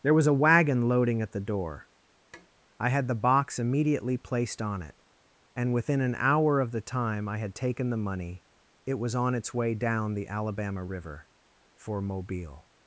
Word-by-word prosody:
There 150 +3 +6
was 160 -1 +6
a 150 - +6
wagon 145 -4 +6
loading 120 -2 +3
at 110 -1 -5
the 100 - -5
door. 95 -7 -5 0.9
I 125 - +2
had 135 0 +1
the 125 - 0
box 130 +5 +3
immediately 130 0 +1
placed 120 -3 -3
on 100 -3 -4
it, 75 - -14 0.6
and 125 0 -1
within 135 +3 +1
an 125 -2 0
hour 150 0 +4
of 130 -3 0
the 115 -2 -4
time 110 -3 -3
I 105 - -4
had 105 -3 -6
taken 125 0 -2
the 115 - -2
money 90 -3 -6 0.4
it 135 - -2
was 120 -1 -3
on 125 0 +1
its 120 +1 -4
way 115 -1 0
down 110 -2 -1
the 100 -1 -5
Alabama 105 -2 -5
river, 90 -5 -10 0.4
for 105 -2 -7
Mobile. 95 -5 -8
115 Hz, 180 wpm, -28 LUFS, 100-125 Hz, 0.9 s, There